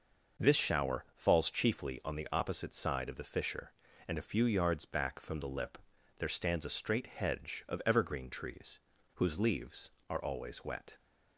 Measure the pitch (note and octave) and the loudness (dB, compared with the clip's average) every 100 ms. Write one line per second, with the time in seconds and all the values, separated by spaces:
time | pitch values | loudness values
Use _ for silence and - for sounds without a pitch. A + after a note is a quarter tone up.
0 | _ _ _ _ A#2+ D3 - D2+ C2+ B1+ | _ _ _ _ 4 4 2 2 2 -2
1 | - _ - E2+ - - A#2+ - C2+ B1+ | -6 _ 6 6 6 2 2 2 -4 -4
2 | - D2+ D#2+ D#2 D#2 F2+ D#2 - F2+ C2+ | -4 -4 -2 -2 0 -2 -2 -2 0 0
3 | C2+ D2 D2 F2+ - - - _ _ - | -4 -8 -2 -2 -2 -6 -10 _ _ -16
4 | - D#2+ - G#2+ A#2+ G2+ E2+ E2 - D#2 | -4 -4 0 2 4 4 2 2 -2 -2
5 | C2+ - - D#2+ C#2 C2 B1 - - _ | -2 -4 -6 -4 -2 -4 -6 -8 -20 _
6 | _ - D#2 - F2 E2+ D#2 - - E2+ | _ -6 -2 0 0 0 -2 -4 0 -2
7 | - - F2 C2+ - - - F2+ - A2+ | -2 -2 0 0 -6 -12 -6 -2 4 4
8 | - C#2 C2 - C2 - - - _ _ | 2 -6 -6 -6 -8 -8 -12 -12 _ _
9 | _ - F2+ D#2 A2+ D2 A#1 - - _ | _ 0 0 4 2 0 -4 -8 -8 _
10 | _ - C#2+ C2 B1 - - B1 - - | _ -4 -2 -4 -6 -6 -6 -6 -8 -20
11 | _ _ _ | _ _ _